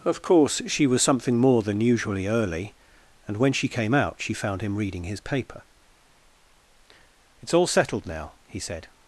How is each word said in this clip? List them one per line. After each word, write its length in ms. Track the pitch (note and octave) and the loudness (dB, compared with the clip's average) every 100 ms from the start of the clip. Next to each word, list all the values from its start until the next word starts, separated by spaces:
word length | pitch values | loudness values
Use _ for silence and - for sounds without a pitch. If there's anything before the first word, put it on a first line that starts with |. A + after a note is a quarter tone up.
Of 200 | F3 - | -2 -4
course 380 | - F3 C3+ - A3+ | 4 6 6 0 -4
she 200 | - C#3+ | 0 2
was 160 | B2 | 4
something 380 | - C3 C#3 A#2+ | 2 2 2 4
more 220 | C3 A#2+ | 6 4
than 200 | G#2 G#2 | 2 0
usually 460 | A#2 A#2 A2 G2 F#2+ | 2 2 0 -4 -2
early, 480 | A#2 G#2 E2 G2+ _ _ _ _ _ - | 0 -2 -4 -8 _ _ _ _ _ -10
and 100 | G#2 | 0
when 140 | C3+ | 0
she 160 | C3 - | 2 -4
came 260 | - G#2+ | -2 0
out 280 | C#3 F#2 - | 0 0 -4
she 120 | - | -8
found 280 | A2 G#2+ F#2+ | -4 -4 -4
him 160 | G#2+ G2+ | -4 -4
reading 260 | G2+ F#2 | -6 -6
his 160 | F2 G#2 | -10 -10
paper. 440 | - C#3 - - _ _ _ _ _ _ _ _ _ _ _ _ _ - _ _ _ _ | -6 -6 -6 -16 _ _ _ _ _ _ _ _ _ _ _ _ _ -20 _ _ _ _
"It's 100 | - | 0
all 140 | E3+ F3 | 2 2
settled 400 | - C#3 A2+ F#2+ | 2 0 -4 -8
now," 240 | D#2+ D2+ _ _ | -12 -12 _ _
he 140 | G2 | -12
said. 260 | - E2 - _ | -10 -12 -14 _